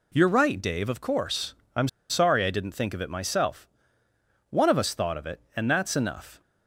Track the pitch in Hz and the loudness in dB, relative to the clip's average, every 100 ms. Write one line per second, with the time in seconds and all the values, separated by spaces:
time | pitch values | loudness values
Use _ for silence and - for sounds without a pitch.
0 | _ 139 180 226 294 92 95 85 104 120 | _ 2 4 6 2 0 -2 -2 -2 -4
1 | - 277 87 - - - _ - 131 _ | -2 -2 -2 -6 -6 -12 _ -2 -2 _
2 | _ - 175 127 95 98 95 - 113 92 | _ 2 4 4 2 0 -4 -4 -4 -4
3 | 85 90 95 196 131 - - _ _ _ | -6 -6 -4 0 -2 -4 -20 _ _ _
4 | _ _ _ _ _ 156 320 185 101 - | _ _ _ _ _ 2 4 2 0 -2
5 | 87 78 76 - _ - 113 165 185 147 | -2 -2 -8 -12 _ -4 0 0 0 -2
6 | 110 58 - - _ _ | -2 -4 -16 -20 _ _